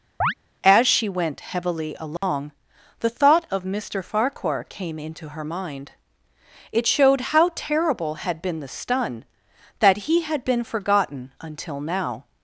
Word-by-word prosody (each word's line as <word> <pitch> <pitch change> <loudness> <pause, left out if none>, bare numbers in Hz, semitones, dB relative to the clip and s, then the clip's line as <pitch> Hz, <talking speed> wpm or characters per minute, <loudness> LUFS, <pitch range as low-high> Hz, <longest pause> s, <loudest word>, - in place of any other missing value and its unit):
As 200 +6 +8
she 220 -3 +4
went 175 -6 -3
heavily 170 -4 -4
along, 155 -2 -4 0.5
the 230 - +1
thought 290 +7 +5
of 195 -1 -3
Mister 195 0 -4
Farquhar 220 +9 -2
came 165 -5 -8
into 155 +1 -10
her 150 +1 -8
mind. 155 -4 -7 0.8
It 230 +1 +1
showed 270 0 +5
how 310 +6 +4
terrible 300 - -1
had 165 +1 -4
been 175 -3 -3
the 140 -3 -9
stun, 240 - -3 0.5
that 200 +6 +5
he 340 +1 +3
had 305 -4 -3
been 240 -2 0
forgotten 200 - 0
until 155 -2 -8
now. 175 +4 -3
190 Hz, 140 wpm, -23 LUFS, 155-240 Hz, 0.8 s, As